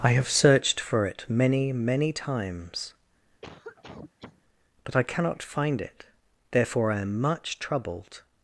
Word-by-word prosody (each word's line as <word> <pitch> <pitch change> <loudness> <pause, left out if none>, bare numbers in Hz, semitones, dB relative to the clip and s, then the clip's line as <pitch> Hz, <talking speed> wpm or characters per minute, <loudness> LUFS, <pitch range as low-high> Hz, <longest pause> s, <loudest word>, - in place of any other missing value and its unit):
I 120 - +6
have 130 0 +2
searched 135 -3 +6
for 110 -4 0
it 95 - -8
many, 130 +3 +2
many 130 +5 0
times, 95 - -6 1.9
but - - -5
I 130 - +6
cannot 170 +6 -3
find 145 -3 -2
it, - - -12 0.4
therefore 120 -2 +2
I 105 -1 -2
am 100 +3 -4
much 155 +4 -2
troubled. - - -7
125 Hz, 130 wpm, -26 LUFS, 110-140 Hz, 1.9 s, I